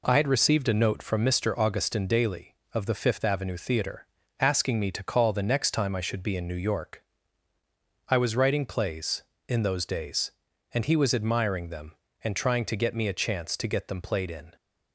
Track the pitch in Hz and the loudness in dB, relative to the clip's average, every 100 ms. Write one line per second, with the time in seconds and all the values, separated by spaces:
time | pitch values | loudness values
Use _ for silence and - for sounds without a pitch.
0 | - 127 151 135 - 151 127 107 113 - | 4 4 4 2 4 4 4 4 4 2
1 | - 107 120 - 113 104 110 101 - 107 | -2 2 2 2 0 2 2 2 -2 -2
2 | 95 117 113 92 - _ _ 113 98 110 | 2 2 2 -2 -12 _ _ -4 -2 0
3 | 131 - 107 98 92 90 - 120 95 98 | 0 2 0 0 -2 -4 0 0 0 -8
4 | - _ _ _ 135 147 - 113 101 - | -16 _ _ _ 0 2 0 0 0 -4
5 | - 123 117 101 98 139 - - 98 95 | 0 2 4 2 0 0 0 0 0 -2
6 | 87 98 92 92 87 90 98 98 78 - | -4 -4 -2 -2 -2 -2 0 -2 -4 -16
7 | _ _ _ _ _ _ _ _ _ _ | _ _ _ _ _ _ _ _ _ _
8 | - 127 123 113 135 147 139 - 98 80 | 0 2 2 2 2 2 -2 -2 -2 -4
9 | - - _ _ - 120 104 92 - 87 | -8 -8 _ _ -4 0 0 -2 -2 -4
10 | 73 - - _ _ _ _ 120 113 160 | -4 -4 -6 _ _ _ _ -4 0 2
11 | 135 113 107 117 110 92 85 80 78 _ | 4 2 0 0 0 -2 -4 -8 -12 _
12 | _ _ 113 98 131 123 113 104 113 110 | _ _ -4 0 0 0 -2 -2 -2 0
13 | 107 95 - 92 82 - 110 101 - 92 | -2 -2 -2 -4 -4 -6 -2 -4 -2 -8
14 | - 101 90 80 80 _ _ _ _ | -2 -2 -2 -8 -12 _ _ _ _